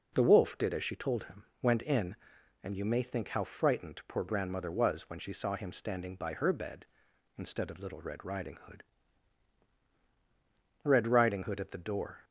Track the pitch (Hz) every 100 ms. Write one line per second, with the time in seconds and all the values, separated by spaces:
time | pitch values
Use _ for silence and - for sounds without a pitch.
0 | _ - 127 196 - - 104 80 - -
1 | 143 120 - 101 - _ 123 117 131 131
2 | 90 104 - - _ _ - 95 104 117
3 | 127 123 104 110 95 - 151 127 82 76
4 | - 107 90 104 92 92 85 92 117 82
5 | - 85 - 98 104 98 92 - - 92
6 | 90 92 82 - 160 127 73 - - _
7 | _ _ _ - 95 - 87 87 95 80
8 | 78 76 90 98 82 - - - - _
9 | _ _ _ _ _ _ _ _ _ _
10 | _ _ _ _ _ _ _ _ 147 131
11 | 113 120 117 98 92 98 95 92 87 101
12 | 87 - _